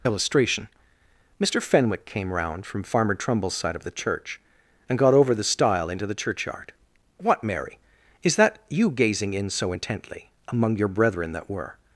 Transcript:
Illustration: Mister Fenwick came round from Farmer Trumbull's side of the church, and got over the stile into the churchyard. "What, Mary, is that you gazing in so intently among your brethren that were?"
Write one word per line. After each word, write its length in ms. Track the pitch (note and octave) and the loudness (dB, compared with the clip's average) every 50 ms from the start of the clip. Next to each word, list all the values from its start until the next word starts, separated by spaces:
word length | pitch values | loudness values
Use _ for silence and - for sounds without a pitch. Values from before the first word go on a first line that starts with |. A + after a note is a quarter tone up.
| - | 2
Illustration: 640 | B2+ G#2+ F#2 - - - D3 B2 - - - G#2+ - _ _ _ _ _ _ _ _ _ _ _ _ _ _ | 0 0 0 -2 2 2 2 4 4 0 -4 -6 -12 _ _ _ _ _ _ _ _ _ _ _ _ _ _
Mister 220 | G3+ - - A#3+ | -2 0 0 -2
Fenwick 460 | - - - D#3 B2+ A2 G2 - _ | 0 4 4 4 4 4 0 -2 _
came 260 | - - G#2+ F#2+ F#2 F#2 | -8 -8 -6 -4 -2 -2
round 320 | F2 E2+ E2 D#2+ F#2 G2+ | -2 -2 -4 -6 -8 -10
from 160 | - - G2+ | -6 -6 -6
Farmer 320 | F#2+ - - A#2 A2 G#2 G2+ | -4 0 0 2 2 2 0
Trumbull's 400 | - - - B2 G#2+ F#2+ F#2 - | -2 -2 -2 -2 0 -2 -4 -4
side 220 | - - E2 E2+ | -4 -4 -4 -6
of 80 | E2 - | -6 -10
the 80 | F2+ | -10
church, 480 | _ - - G#2+ E2+ - _ - - - _ _ _ _ _ _ _ _ _ - | _ -6 -4 -4 -4 -4 _ -14 -16 -16 _ _ _ _ _ _ _ _ _ -6
and 80 | B2+ | 0
got 160 | A#2+ C3 C3 C3 | 2 4 6 6
over 220 | C#3 C#3+ C3 A#2+ | 6 6 4 2
the 80 | G#2+ G#2 | 0 0
stile 480 | - - - D3 A2+ G2 F2+ E2 E2 | -4 0 2 2 2 2 0 -2 -4
into 160 | F2+ F#2+ G#2 | -4 -6 -6
the 80 | G2 G#2 | -6 -6
churchyard. 580 | - - A#2+ G2 - - - - - - - _ _ _ _ _ _ _ _ _ | -6 -6 -6 -6 -6 -6 -8 -8 -12 -16 -20 _ _ _ _ _ _ _ _ _
"What, 280 | _ F3+ A3+ - - | _ 0 0 0 2
Mary, 380 | - A2 F#2+ D2+ C2 - - _ _ _ _ _ _ _ _ _ | 0 -4 -4 -4 -6 -8 -14 _ _ _ _ _ _ _ _ _
is 140 | - F3+ - | -2 0 4
that 220 | - G#3+ - - - _ _ | 4 4 4 2 -6 _ _
you 220 | C#3+ E3+ A#3 G#3 | 0 0 0 0
gazing 420 | C3 A#2 A#2+ A2 G#2 - G#2 G2 | 2 2 2 2 2 -2 -2 -4
in 180 | G2 G2 G2+ G2 | -2 -4 -4 -4
so 220 | - - A2 F#2 | -4 -4 -2 -2
intently 580 | F2+ F2+ - - A2 F#2+ - - - - - _ _ _ _ - | -4 -4 -4 -6 -6 -8 -8 -14 -16 -16 -16 _ _ _ _ -4
among 280 | - A#2+ A#2 A2+ A2+ | 0 2 2 2 2
your 120 | G2 G#2+ G2+ | 2 0 0
brethren 420 | F#2 G2+ A2+ A2+ F#2+ F2 E2+ E2 | 2 4 2 2 2 0 -6 -6
that 180 | D#2+ D#2+ - - | -6 -8 -8 -8
were?" 280 | G2+ F#2 C2+ - - _ _ _ _ | -8 -8 -8 -10 -14 _ _ _ _